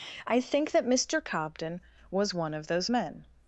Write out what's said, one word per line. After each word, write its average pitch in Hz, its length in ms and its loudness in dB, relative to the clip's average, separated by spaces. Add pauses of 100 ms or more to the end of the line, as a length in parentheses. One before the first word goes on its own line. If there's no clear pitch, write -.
(240)
I 233 160 4
think 294 320 0
that 330 140 4
Mister 254 340 2
Cobden 165 640 -4 (300)
was 196 240 0
one 160 180 0
of 151 140 -6
those 180 240 0
men." 226 380 -2 (220)